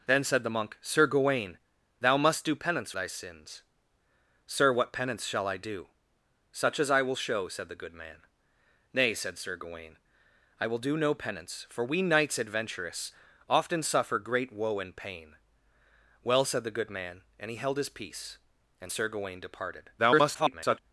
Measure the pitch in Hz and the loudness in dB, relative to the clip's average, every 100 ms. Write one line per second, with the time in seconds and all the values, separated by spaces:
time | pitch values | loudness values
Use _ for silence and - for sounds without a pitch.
0 | - 139 135 127 113 113 107 - - - | 4 2 4 0 0 -2 -4 -8 0 4
1 | 147 139 135 135 98 85 _ _ _ _ | 6 6 4 2 -4 -12 _ _ _ _
2 | 123 139 151 160 - 143 170 160 104 95 | 4 6 4 4 -2 -2 0 -2 -4 -6
3 | 92 - 92 82 78 - _ _ _ _ | -6 -8 -12 -14 -18 -20 _ _ _ _
4 | _ _ _ _ - - 139 123 120 - | _ _ _ _ -10 4 4 4 0 -2
5 | 127 127 - 117 98 95 107 98 73 _ | -4 -4 -4 -2 -2 -4 -8 -10 -12 _
6 | _ _ _ _ _ - 127 - 139 135 | _ _ _ _ _ -2 -2 0 2 2
7 | 131 131 - 110 90 - 90 85 85 82 | 2 -2 -2 -2 -2 -8 -10 -10 -12 -12
8 | 80 78 _ _ _ _ _ _ _ 127 | -16 -18 _ _ _ _ _ _ _ 0
9 | 123 101 95 87 - 90 85 82 80 80 | 2 0 -6 -8 -10 -10 -10 -12 -14 -20
10 | _ _ _ _ _ _ 113 117 131 160 | _ _ _ _ _ _ -4 -2 -2 0
11 | 151 143 120 92 85 - - - 120 170 | 0 0 -4 -8 -10 -14 -10 -6 -2 0
12 | 185 156 151 - 107 107 113 - 85 - | 4 4 4 -2 -2 -4 -4 -8 -8 -8
13 | - - - _ - 139 - 170 147 143 | -12 -14 -20 _ 0 0 2 -2 2 0
14 | 120 113 104 123 127 104 110 101 92 - | 2 -4 0 -2 -2 -4 -2 -2 -4 -8
15 | 101 90 78 76 _ _ _ _ _ _ | -12 -12 -16 -20 _ _ _ _ _ _
16 | _ _ 117 131 135 - 113 104 101 98 | _ _ 4 4 4 0 -2 -4 -4 -4
17 | 90 90 _ - 107 113 135 139 135 - | -8 -12 _ -14 -10 -4 -2 -2 -4 -8
18 | 92 - - - _ _ _ _ 92 - | -14 -12 -14 -16 _ _ _ _ -10 -4
19 | 110 107 98 92 92 - 92 78 - _ | -4 -4 -6 -8 -14 -10 -10 -10 -20 _
20 | 117 151 147 - 156 82 127 117 _ | 6 8 6 4 0 2 0 0 _